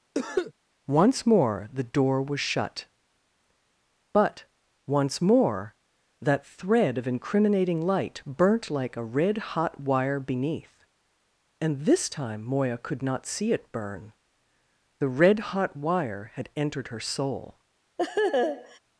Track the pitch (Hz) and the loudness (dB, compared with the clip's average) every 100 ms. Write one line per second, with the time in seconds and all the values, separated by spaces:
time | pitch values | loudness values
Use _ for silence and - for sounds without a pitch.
0 | _ 277 - - 320 _ _ _ - 147 | _ -6 -2 -2 -2 _ _ _ 0 6
1 | 208 - 233 214 123 98 107 131 120 147 | 6 4 4 4 4 0 -6 -8 -2 2
2 | 135 135 135 143 - - 104 - - _ | 2 2 -2 -4 -2 -2 -4 -8 -18 _
3 | _ _ _ _ _ _ _ _ _ _ | _ _ _ _ _ _ _ _ _ _
4 | _ 208 196 - - _ _ _ - 143 | _ 2 2 -2 -20 _ _ _ -2 0
5 | 139 - 175 254 185 98 104 _ _ _ | 0 0 4 4 4 -2 -8 _ _ _
6 | _ _ 123 139 - - 185 233 170 120 | _ _ 0 0 -2 -12 0 2 2 0
7 | 123 123 - 202 208 202 180 165 170 190 | -2 -4 0 2 4 4 2 0 0 0
8 | 120 - - 131 185 226 - 147 127 - | -2 -8 -12 2 2 2 -2 -4 -4 -6
9 | 113 127 180 214 - 165 165 - 139 131 | -4 0 0 -2 -4 -4 -4 -4 0 0
10 | 131 139 135 127 143 135 - _ _ _ | 0 -2 -4 -2 -2 -4 -10 _ _ _
11 | _ _ _ _ _ _ 160 139 160 359 | _ _ _ _ _ _ -4 0 2 2
12 | - - 120 107 113 139 131 120 - 127 | 0 -6 -6 -6 -2 0 0 -2 -6 -4
13 | 135 131 - - 214 175 _ 120 104 98 | -4 -4 -6 -4 -2 -2 _ -8 -8 -10
14 | 104 _ _ _ _ _ _ _ _ _ | -14 _ _ _ _ _ _ _ _ _
15 | 139 127 175 214 - 185 185 147 151 180 | -4 6 6 6 0 -2 -4 -4 -2 0
16 | 131 101 101 - - - 147 143 117 110 | -2 -8 -10 -10 -8 -2 -2 -4 -8 -10
17 | - - 139 107 - _ _ _ _ - | -8 -4 -4 -4 -10 _ _ _ _ -6
18 | 339 - 415 269 302 285 - - _ | -4 0 0 2 0 -4 -14 -20 _